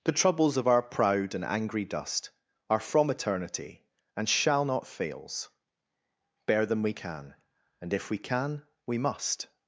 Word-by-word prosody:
The 160 - +3
troubles 160 -3 +4
of 125 - +1
our 120 -1 +7
proud 100 -5 +1
and 90 - -4
angry 110 0 -2
dust - - -3 0.4
Are 110 - +5
from 150 +6 +3
eternity, 95 -8 -4 0.3
and 110 +1 -3
shall 145 +4 +5
not 130 -2 -1
fails. - - -6 1.0
Bear 110 0 +4
them 110 0 0
we 105 0 +1
can, 75 -9 -9 0.5
and 90 +2 -8
if 100 - -1
we 105 - -1
can 140 +6 -3 0.2
we 120 -1 -1
must. 140 +4 -1
110 Hz, 155 wpm, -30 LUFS, 100-140 Hz, 1.0 s, our